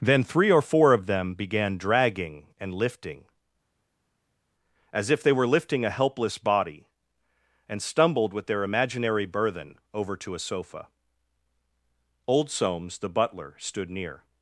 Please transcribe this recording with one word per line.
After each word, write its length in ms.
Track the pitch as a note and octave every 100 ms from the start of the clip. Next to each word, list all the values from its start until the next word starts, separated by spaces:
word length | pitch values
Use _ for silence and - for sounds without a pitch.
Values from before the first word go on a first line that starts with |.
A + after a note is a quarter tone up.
Then 220 | - C3+
three 280 | B2 D#3+ G#3
or 120 | E3
four 300 | - D#3+ D3+
of 120 | A#2
them 300 | F#2+ G2 F#2
began 420 | F2+ G2 G#2+ G2+ F#2+
dragging 720 | F#2+ A#2+ B2 F#2+ E2 D2 D2 _
and 140 | G2
lifting, 520 | F#2 B2 - - D2+ _ _ _ _ _ _ _ _ _ _ _ _ _ _ _ _ _
as 180 | G#2+ G#2
if 120 | D3+
they 100 | D3+
were 140 | C3 B2
lifting 380 | D#3 - C3+
a 100 | A2
helpless 440 | A2 C3+ C3 A2 -
body, 520 | G#2+ G2+ F2 D2+ _ _ _ _ _ _ _ _ -
and 120 | G#2
stumbled 540 | - - E3 C#3 A2
with 140 | G2+ F#2+
their 160 | G#2
imaginary 600 | G2+ G#2+ B2+ A#2+ A#2 G#2+ G2
burthen 500 | G2+ A2 E2+ D2 - _
over 220 | G#2+ G2 F#2+
to 180 | -
a 60 | F2
sofa. 480 | - F#2+ F2+ D#2 - _ _ _ _ _ _ _ _ _ _ _ _ _ -
Old 240 | C3+ D3
Soames, 480 | - G2+ F2 F2 -
the 120 | G2
butler, 440 | F#2 A#2 F#2 C#2+ -
stood 300 | - G#2 F2
near. 340 | F#2 E2+ C#2 _ _